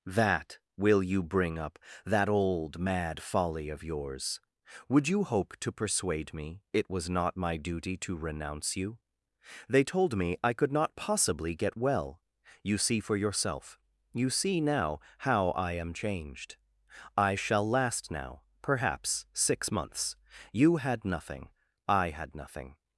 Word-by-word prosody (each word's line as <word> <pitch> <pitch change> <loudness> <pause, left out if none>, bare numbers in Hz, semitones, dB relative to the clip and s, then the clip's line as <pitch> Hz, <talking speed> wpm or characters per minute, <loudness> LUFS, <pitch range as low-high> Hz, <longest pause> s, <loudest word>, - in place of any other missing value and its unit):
'That! 100 +2 +2 0.2
Will 100 0 +6
you 95 +1 0
bring 85 -2 0
up 75 -2 -8 0.3
that 100 0 +4
old 90 -6 +1
mad 90 -4 -2
folly 80 -6 -1
of 75 -1 -9
yours? 70 -5 -4 0.5
Would 145 +3 +5
you 200 +3 +3
hope 105 - -1
to - - -3
persuade 75 -1 -1
me 80 +4 -10
it 105 - +1
was 90 -2 -4
not 90 -1 0
my 85 -3 -2
duty 85 +4 -5
to 90 +1 -5
renounce 75 -1 -4
you? 100 +5 -5 0.7
They 135 +1 +7
told 185 - +1
me 90 -1 0
I 120 0 +3
could 145 +3 +1
not 150 +2 +1
possibly 85 - +1
get - - -2
well. 115 - -1 0.4
You 105 +2 +1
see 110 +2 +3
for 105 +1 -1
yourself. 100 0 -1 0.4
You 125 +2 +1
see 185 +5 +2
now 145 - +1 0.2
how 95 -3 +3
I 90 -1 -2
am 85 0 -5
changed. 85 - -6 0.6
I 100 -1 +5
shall 105 +1 +1
last 125 -1 +1
now, 65 -2 -9 0.2
perhaps, - - +1
six - - +2
months. - - -2 0.4
You 155 - +7
had 125 -6 -2
nothing. 75 -8 -6 0.4
I 95 -4 +4
had 80 0 -10
nothing. 65 +3 -13
95 Hz, 150 wpm, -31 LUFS, 80-110 Hz, 0.7 s, They